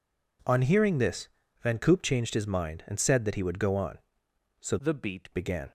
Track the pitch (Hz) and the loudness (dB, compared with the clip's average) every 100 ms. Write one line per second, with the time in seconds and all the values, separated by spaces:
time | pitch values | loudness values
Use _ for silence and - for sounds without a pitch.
0 | _ _ _ _ - 127 131 202 214 156 | _ _ _ _ 0 2 4 4 4 2
1 | 104 - - _ _ _ 120 113 - 185 | 0 -2 -14 _ _ _ -4 0 4 4
2 | - 127 117 117 104 92 80 82 - 101 | 2 -2 0 -4 -2 -2 -4 -10 -10 -2
3 | - 131 107 98 90 92 104 98 92 - | 2 2 2 -2 -2 0 0 0 -2 -8
4 | _ _ _ _ _ _ - 147 139 143 | _ _ _ _ _ _ -4 -2 0 -2
5 | 104 92 - - 90 87 67 | -6 -8 -8 -6 -4 -6 -4